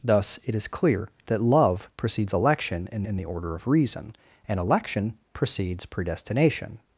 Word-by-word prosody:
Thus 105 -4 +3
it 125 -4 -3
is 105 - 0
clear - - +1 0.2
that 110 -1 0
love 120 - +4
precedes 110 -3 -1
election 100 - +1
in 110 -3 -4
in 100 -1 -4
the 95 - -5
order 85 -2 -6
of 85 - -15
reason, 125 -6 +1 0.3
and 105 -4 -1
election 105 +4 0 0.2
precedes 90 0 -1
predestination. 110 - 0
105 Hz, 155 wpm, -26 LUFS, 90-115 Hz, 0.3 s, love